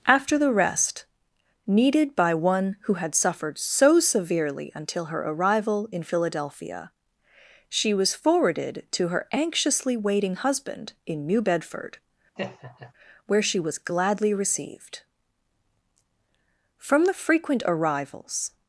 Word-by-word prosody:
After 275 +4 +5
the 290 -2 +3
rest, 195 -6 +1 0.6
needed 280 +8 +3
by 170 -1 +3
one 190 +4 0
who 210 - 0
had 160 -4 -6
suffered 160 -5 +1
so 290 +5 +5
severely 175 - 0
until 165 +2 -7
her 160 - -6
arrival 205 +6 0
in 175 -2 -7
Philadelphia, 165 -4 -5 0.8
she 215 -2 +1
was 195 -1 +2
forwarded 330 +3 0
to 180 -2 0
her 175 - -4
anxiously 280 -4 +1
waiting 205 -3 -1
husband 265 -2 -4
in 150 -3 -7
New 215 +8 +1
Bedford, 175 -6 -4 1.3
where 210 +1 +2
she 200 -1 +1
was 155 -4 -5
gladly 200 +4 -1
received. 205 - -3 1.8
From 290 +4 +3
the 385 +1 +2
frequent 310 -7 0
arrivals 155 -5 -3
200 Hz, 115 wpm, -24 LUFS, 170-265 Hz, 1.8 s, After